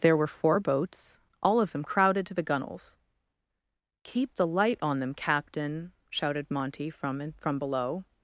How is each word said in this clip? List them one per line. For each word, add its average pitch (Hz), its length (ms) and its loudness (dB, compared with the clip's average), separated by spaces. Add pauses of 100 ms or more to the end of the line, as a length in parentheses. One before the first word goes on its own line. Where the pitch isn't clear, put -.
There 165 160 6
were 151 100 2
four 160 320 2
boats, 143 600 -4 (240)
all 214 180 4
of 190 100 0
them 147 120 -6
crowded 190 420 4
to - 80 -12
the 180 80 -2
gunwales. 135 560 -4 (1040)
"Keep 254 320 -4
the 180 140 2
light 196 340 2
on 143 160 2
them, 131 160 -2
captain," 151 800 -2 (160)
shouted 147 400 -2
Monty 143 400 -4
from 143 460 -6
from 143 240 -2
below. 139 460 -2 (180)